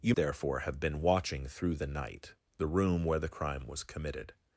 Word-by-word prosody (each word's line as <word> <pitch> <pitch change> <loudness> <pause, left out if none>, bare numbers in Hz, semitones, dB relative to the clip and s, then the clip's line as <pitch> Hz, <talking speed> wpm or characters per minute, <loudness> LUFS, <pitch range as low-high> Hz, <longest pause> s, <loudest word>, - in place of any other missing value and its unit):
You 120 +1 +6
therefore - - +1
have 65 - -4
been 75 -1 0
watching 85 -6 +3
through 80 +4 -1
the - - -3
night 70 -1 -7 0.2
the 80 - +2
room 90 0 +3
where 80 -1 +3
the 80 +1 -2
crime 70 -5 -4
was - - -5
committed." 75 -2 -7
80 Hz, 195 wpm, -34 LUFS, 70-85 Hz, 0.2 s, You